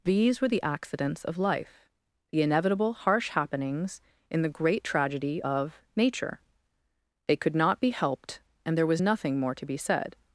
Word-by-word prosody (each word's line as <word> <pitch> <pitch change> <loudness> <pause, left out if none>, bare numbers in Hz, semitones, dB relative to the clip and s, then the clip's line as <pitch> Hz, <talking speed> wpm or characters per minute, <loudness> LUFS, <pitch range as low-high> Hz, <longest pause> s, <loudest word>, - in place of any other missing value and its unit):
These 225 +8 +4
were 260 - +4
the 230 -5 +1
accidents 145 -1 -3
of 165 - -5
life, 195 0 -2 0.4
the 155 - +3
inevitable 195 +9 +3
harsh 215 0 +2
happenings 145 +3 -2 0.3
in 165 - +1
the 160 - +1
great 160 +2 +1
tragedy 140 +1 -1
of 140 +2 -2 0.2
Nature. 235 +2 +1 0.9
They 150 - +5
could 160 +2 -1
not 160 +8 +4
be 255 -1 +4
helped, 140 - -3 0.2
and 165 0 0
there 165 -1 +4
was 165 +2 +2
nothing 185 -9 +1
more 130 -1 -1
to - - -11
be 135 0 -5
said. - - -1
160 Hz, 170 wpm, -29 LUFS, 145-195 Hz, 0.9 s, They